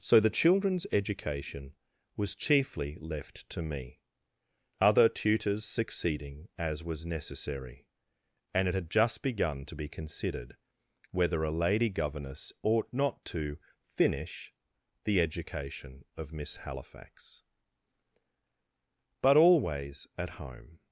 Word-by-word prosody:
So 110 - +8
the 110 0 +3
children's 185 - +4
education 75 -8 -3 0.4
was 100 -1 0
chiefly 135 - +1
left 75 -2 -8
to - - -4
me; 70 -6 -6 0.8
other 105 +3 +7
tutors 105 0 +1
succeeding 75 - -1
as 80 -3 -2
was 80 -1 -5
necessary; 75 -6 -5 0.6
and 95 0 +3
it 90 +1 0
had 90 -3 -3
just 110 +1 +3
begun 80 - -1
to - - -9
be 75 -1 -5
considered 75 -6 -5 0.5
whether 85 -3 +1
a 80 +1 -1
lady 105 +7 +3
governess 75 -7 -4
ought 110 0 +2
not 140 +2 -1
to 75 -3 -4 0.3
"finish" - - -1 0.5
the 100 -4 +3
education 70 -4 -4
of 80 -1 -8
Miss 75 -2 -4
Halifax. - - -11 1.8
But 135 +2 +6
always 85 - +5
at - - -5
home. 65 +6 -12
80 Hz, 115 wpm, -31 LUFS, 75-110 Hz, 1.8 s, So